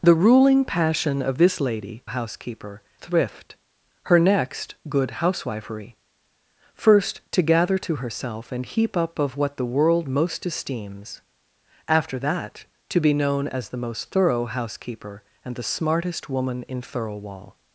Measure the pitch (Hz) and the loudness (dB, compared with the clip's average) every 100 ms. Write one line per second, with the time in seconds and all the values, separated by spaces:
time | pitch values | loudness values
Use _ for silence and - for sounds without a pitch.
0 | 170 165 202 262 269 269 262 175 160 156 | 6 6 8 8 8 4 2 0 0 0
1 | 151 139 131 131 180 - 135 110 101 107 | -2 0 -2 4 2 4 -2 -4 -8 -12
2 | - 123 113 - - 110 104 101 _ _ | -8 -6 -6 -8 -10 -10 -12 -14 _ _
3 | - 170 120 - - - _ _ _ _ | 0 0 0 -4 -20 -20 _ _ _ _
4 | - 170 170 202 127 - - - 147 139 | 4 6 6 2 0 -8 -12 -14 -4 -2
5 | 131 113 170 180 131 107 - 110 107 _ | -2 0 -2 -2 -6 -8 -8 -10 -10 _
6 | _ _ _ _ _ _ _ _ - 208 | _ _ _ _ _ _ _ _ 6 6
7 | - - _ - 156 165 180 190 - 147 | 4 -12 _ 0 2 2 2 -2 -2 -4
8 | 123 - 127 110 - 123 123 - 220 175 | -4 -6 -8 -8 -8 -8 -4 -2 0 0
9 | 165 - 143 131 143 - 123 131 156 170 | -2 -2 -2 0 -4 -2 -2 2 4 2
10 | 151 131 170 - 180 - - 123 101 98 | 0 0 0 -2 -8 -6 -8 -8 -8 -12
11 | 104 - _ _ _ _ _ _ - 156 | -14 -18 _ _ _ _ _ _ 2 2
12 | 147 127 139 175 107 - - _ _ 170 | 2 -4 -2 -4 -6 -14 -20 _ _ 2
13 | 147 147 143 139 139 131 120 127 120 113 | 4 2 2 0 -2 -4 -6 -6 -6 -8
14 | - 190 180 120 117 123 117 - - 110 | -4 2 2 2 -2 -4 -6 -8 -10 -10
15 | 104 101 _ _ 131 123 113 - 156 165 | -12 -14 _ _ -10 -8 -6 -4 -2 0
16 | 180 170 - 131 131 123 - 127 - 123 | -2 -8 -4 -2 -2 -4 -6 -8 -6 -6
17 | 113 104 101 95 98 _ _ | -4 -6 -10 -12 -16 _ _